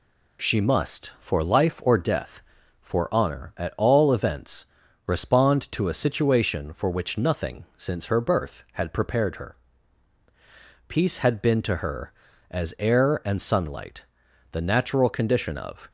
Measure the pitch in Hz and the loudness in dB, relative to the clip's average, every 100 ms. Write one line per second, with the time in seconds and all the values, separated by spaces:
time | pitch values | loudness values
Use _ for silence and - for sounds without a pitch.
0 | _ _ _ - - 110 104 123 - - | _ _ _ -8 -2 0 2 2 0 -6
1 | - - - 90 80 120 160 - 127 110 | -10 -18 -2 0 4 4 2 0 2 2
2 | 87 85 - - _ _ _ _ - 92 | 2 -2 -4 -20 _ _ _ _ -4 -4
3 | 82 113 92 69 - - 87 - 110 139 | 0 0 0 -2 -12 -8 -8 0 4 6
4 | 151 120 104 71 - - - _ _ _ | 6 2 0 -4 -8 -10 -10 _ _ _
5 | - 90 - 123 135 143 - - 95 - | -4 -2 2 4 4 2 -2 -4 -2 0
6 | 147 - 143 123 104 87 73 - 98 87 | -2 0 2 2 2 -4 -8 -4 -4 -2
7 | - - 147 147 69 60 - _ - 90 | -4 -2 -2 -2 -6 -8 -18 _ -6 -6
8 | - 113 117 170 - - _ - 82 - | 0 0 2 0 -2 -14 _ -6 -4 -2
9 | 101 117 101 - - - _ _ _ _ | -2 0 -2 -4 -14 -16 _ _ _ _
10 | _ _ _ _ _ - - _ _ - | _ _ _ _ _ -20 -20 _ _ -2
11 | 180 - 127 107 117 113 107 90 82 65 | 0 2 0 2 2 2 0 -2 -2 -6
12 | - _ _ _ _ 90 82 - 104 123 | -10 _ _ _ _ -6 -4 -2 2 4
13 | 135 151 101 98 - 104 80 71 - - | 4 0 -2 -2 2 0 0 -8 -12 -18
14 | _ _ _ _ _ 87 85 113 - 135 | _ _ _ _ _ -4 0 0 2 2
15 | 123 - 113 120 - 71 50 - - | 2 0 0 0 0 -8 -10 -14 -20